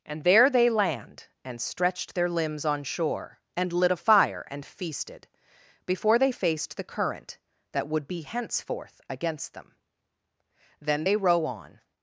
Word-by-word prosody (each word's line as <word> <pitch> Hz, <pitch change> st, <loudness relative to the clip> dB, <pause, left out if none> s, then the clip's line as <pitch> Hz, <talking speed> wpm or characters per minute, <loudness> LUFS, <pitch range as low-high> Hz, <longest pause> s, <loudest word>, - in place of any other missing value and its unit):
And 150 Hz, 0 st, -8 dB
there 220 Hz, +9 st, +8 dB
they 245 Hz, -3 st, +5 dB
land 195 Hz, -, -2 dB, 0.2 s
and 125 Hz, -2 st, -8 dB
stretched 180 Hz, +4 st, -2 dB
their 175 Hz, -1 st, +1 dB
limbs 160 Hz, -3 st, -2 dB
on 145 Hz, -1 st, 0 dB
shore 155 Hz, +3 st, -3 dB, 0.2 s
and 180 Hz, 0 st, -1 dB
lit 180 Hz, +1 st, +3 dB
a -, -, +3 dB
fire 210 Hz, +2 st, +4 dB
and 140 Hz, 0 st, -8 dB
feasted, 165 Hz, -6 st, -8 dB, 0.6 s
before 215 Hz, +5 st, +3 dB
they 265 Hz, +2 st, +3 dB
faced 165 Hz, -9 st, -2 dB
the -, -, -4 dB
current -, -, -5 dB, 0.3 s
that -, -, -2 dB
would 155 Hz, -2 st, -2 dB
be 175 Hz, 0 st, -5 dB
henceforth 240 Hz, -, -5 dB
against 160 Hz, -4 st, -4 dB
them. -, -, -17 dB, 1.0 s
Then 150 Hz, 0 st, -1 dB
they 200 Hz, +4 st, +3 dB
row 175 Hz, -5 st, +3 dB
on. -, -, -8 dB
175 Hz, 155 wpm, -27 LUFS, 150-195 Hz, 1.0 s, there